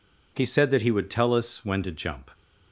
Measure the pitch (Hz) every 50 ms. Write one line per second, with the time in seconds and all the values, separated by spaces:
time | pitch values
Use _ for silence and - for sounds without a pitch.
0 | _ _ _ _ _ _ _ - 131 120 - 147 143 131 135 123 104 120 113 101
1 | 87 92 - 117 120 120 120 120 117 - - - - 101 95 98 98 95 82 -
2 | - 85 71 67 69 - - _ _ _ _ _ _ _